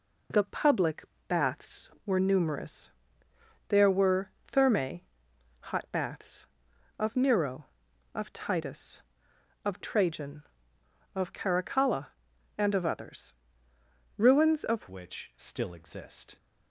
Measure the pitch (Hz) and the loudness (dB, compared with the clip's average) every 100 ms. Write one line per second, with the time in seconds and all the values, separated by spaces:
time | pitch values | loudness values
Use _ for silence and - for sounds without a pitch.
0 | _ _ _ - - - 294 226 165 156 | _ _ _ 0 0 2 2 4 0 -2
1 | - _ _ 175 139 143 - - - - | -16 _ _ 0 0 -2 -14 -14 -14 -14
2 | - 185 190 190 160 147 160 - - _ | -2 0 2 2 2 -2 -8 -12 -18 _
3 | _ _ _ _ _ _ _ 202 202 190 | _ _ _ _ _ _ _ 4 6 6
4 | 190 185 196 _ - 269 269 190 135 170 | 4 2 -2 _ -2 4 4 4 0 -8
5 | _ _ _ _ _ _ - 190 - 170 | _ _ _ _ _ _ -6 -6 -2 -4
6 | 131 147 - - - _ _ _ _ - | -4 -8 -14 -18 -18 _ _ _ _ -4
7 | 214 254 269 214 143 135 - _ _ _ | -2 0 2 2 2 -4 -16 _ _ _
8 | _ - 208 - - 175 151 143 - - | _ -8 -8 -8 -2 -2 -2 -10 -14 -14
9 | _ _ _ _ _ _ 208 185 - 220 | _ _ _ _ _ _ -6 -6 -2 2
10 | 180 160 143 147 - _ _ _ _ _ | 2 -2 -10 -12 -20 _ _ _ _ _
11 | _ 190 180 - 202 180 185 - 269 143 | _ -6 -6 -4 -2 0 0 0 0 0
12 | 143 _ _ _ _ - 208 196 175 - | -6 _ _ _ _ -2 0 0 0 -4
13 | 113 - - _ _ _ _ _ _ _ | -8 -14 -16 _ _ _ _ _ _ _
14 | _ - 226 277 311 311 - 226 - - | _ 2 4 6 4 2 -2 -4 -6 -14
15 | 90 - - - - - 101 85 - 98 | -12 -14 -14 -14 -10 -6 -6 -6 -12 -14
16 | - - - - _ _ _ | -12 -14 -14 -16 _ _ _